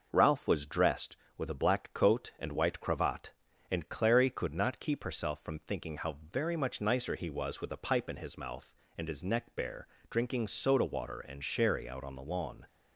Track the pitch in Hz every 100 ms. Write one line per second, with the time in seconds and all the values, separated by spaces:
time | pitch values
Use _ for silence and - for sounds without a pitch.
0 | _ 87 113 147 - 80 69 - 90 67
1 | - - _ - 78 71 85 98 - -
2 | 101 117 - - 76 80 85 - - 78
3 | 78 65 - _ _ _ _ 90 - -
4 | 113 120 131 - 82 80 107 - - 143
5 | 92 - 78 76 - 80 - 95 80 76
6 | 85 73 78 135 160 170 135 - 104 123
7 | - 78 82 71 71 - - 76 - 131
8 | - 76 78 - 65 62 - _ _ -
9 | 80 76 90 117 - - 64 55 - _
10 | - 117 120 123 110 - 135 135 87 67
11 | 60 58 - 69 73 - 113 73 58 65
12 | 67 65 67 90 71 57 - _ _